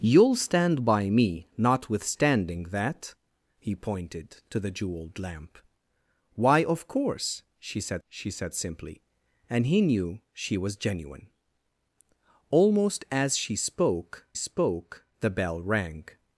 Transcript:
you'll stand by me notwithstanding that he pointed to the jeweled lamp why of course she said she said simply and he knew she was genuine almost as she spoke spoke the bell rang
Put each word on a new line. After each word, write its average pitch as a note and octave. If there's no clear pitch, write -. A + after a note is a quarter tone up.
you'll F#3+
stand F3
by G#2
me G2+
notwithstanding A2
that G#2
he G2+
pointed F2
to A#2
the G2
jeweled E2+
lamp E2+
why C#3
of -
course -
she -
said F#2+
she -
said F2+
simply D#2+
and A#2+
he F3
knew G#2
she -
was G2
genuine E2+
almost G3+
as C3+
she -
spoke -
spoke -
the A2+
bell F2
rang F2